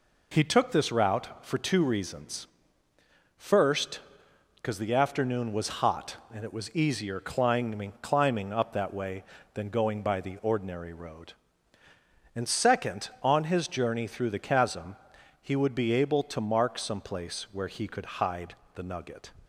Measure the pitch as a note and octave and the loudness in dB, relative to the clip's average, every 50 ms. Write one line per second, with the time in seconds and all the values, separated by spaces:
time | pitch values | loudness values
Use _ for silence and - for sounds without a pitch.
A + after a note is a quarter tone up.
0 | _ _ _ _ _ _ - D#3+ D3 D#3 - - F3+ - - D#3 C3+ - A#2 A#2 | _ _ _ _ _ _ 2 2 4 6 4 4 4 6 2 2 2 2 2 4
1 | G#2+ F#2+ G2 B2 - - - - - - - C3 - - F#3 F#3 D#3+ C3 A2+ G2+ | 4 4 4 0 -2 -8 -16 -18 -6 -4 -4 -4 0 2 2 4 4 4 2 0
2 | F#2+ - - D2 D2 - - - - _ _ _ _ _ _ _ _ _ _ _ | -2 -4 -10 -14 -12 -12 -12 -12 -12 _ _ _ _ _ _ _ _ _ _ _
3 | _ _ _ _ _ _ _ _ - - G3+ G#3 D#3+ C#3 D3 D3+ - - - - | _ _ _ _ _ _ _ _ 2 4 6 6 8 6 4 0 -2 -4 -8 -16
4 | - - - - - _ _ _ _ _ _ _ - - A2 F2+ A2 G#2 A#2+ C3 | -16 -20 -20 -20 -20 _ _ _ _ _ _ _ -6 -6 -4 -4 -2 2 4 4
5 | C#3+ C#3 - - C3+ B2+ B2 B2 A#2+ A2+ G2+ G#2+ G#2+ - - - - A#2 F2 - | 4 4 2 -2 0 0 0 -2 -2 -2 -2 -2 -2 -4 -2 2 2 2 2 0
6 | - - - - - - - G#2+ A2 G#2 G2 A2 G#2 - - D#3+ D#3 D3+ B2+ G#2 | -6 -12 -16 -16 -18 -14 -12 -10 -10 -8 -8 -8 -10 -4 0 0 2 2 0 -2
7 | G#2 G2 G2 F#2 - - - - B2+ A#2+ A#2+ A#2+ B2 A#2 A2 G#2 G2+ G2+ - - | -4 -6 -6 -8 -8 -6 -2 2 4 4 4 2 0 -2 -4 -6 -8 -10 -10 -14
8 | - - D3 C#3+ C#3+ C#3 A#2+ G#2+ G2 G2 G#2 A2+ A2+ - - G2+ G2 F#2 G2+ G2 | -4 0 2 4 4 4 2 0 -4 -2 0 0 -2 0 0 -2 -2 -2 -4 -6
9 | F#2+ F#2+ F#2+ F#2+ - - - - - _ _ G#2+ G#2 G2+ G2 A#2 A2 A2 G#2+ G#2 | -6 -6 -6 -8 -12 -16 -20 -20 -20 _ _ -8 -8 -2 0 2 2 2 0 -2
10 | G2+ G#2 G2+ F#2+ F#2 G2 F#2 G2 - A2 A2+ G#2 F#2+ F#2+ F2+ F2 E2+ E2+ E2+ E2 | 0 0 0 0 -2 -8 -10 -4 0 0 0 0 -2 -6 -8 -8 -10 -10 -12 -12
11 | E2+ E2 D#2+ E2 E2 - - _ _ _ _ _ _ _ _ _ - - - _ | -14 -14 -14 -16 -18 -20 -20 _ _ _ _ _ _ _ _ _ -20 -20 -20 _
12 | _ _ _ _ _ - _ A#2 A#2+ - - - - - D#3+ - - A#2+ F2+ G#2 | _ _ _ _ _ -10 _ -6 -4 -2 -2 4 6 6 6 6 2 -6 -6 -6
13 | - - - - - C3 C#3+ D#3 D#3 D#3 F#3 F3 D#3 - - C3 B2 A#2 A2+ A#2 | -10 -12 -12 -2 2 2 4 4 2 2 0 0 0 -2 -2 0 0 0 0 -2
14 | A#2 G#2 - - B2+ A#2 G2+ G2 - - C#3+ C3 B2 A#2 - F2+ D#2+ F2 G2 - | -4 -6 -4 -2 -2 -2 -2 -4 0 2 4 4 4 4 0 -8 -10 -12 -14 -16
15 | - - - - - - _ _ _ - C#3 C#3 C#3 C#3 A#2 B2+ B2 A2+ A#2 B2 | -20 -20 -20 -20 -20 -20 _ _ _ -2 0 2 2 2 2 0 2 2 4 2
16 | C#3+ C#3 D3+ C#3+ C#3+ - - C3 A2 G#2+ A2 A2+ A#2+ B2 - - - - A2 G2 | 4 2 2 0 0 -2 -4 -4 -2 2 4 4 4 2 0 -6 -6 -6 -6 -8
17 | - - G2+ F2+ F2 E2+ - - - - - G2 F#2+ F2 - - G#2+ F#2 - G2+ | -6 -8 -8 -8 -6 -8 -10 -12 -12 -10 -6 -6 -6 -6 -4 -6 -8 -6 -6 -8
18 | F2+ - - - G#2+ F#2 F2 F2 F2 E2+ - _ - _ _ - F2+ F#2 F2+ F2 | -10 -8 -2 0 0 0 0 -6 -10 -12 -14 _ -20 _ _ -12 -8 -8 -8 -8
19 | D#2+ - - - - - - - - | -10 -12 -16 -16 -18 -20 -20 -20 -20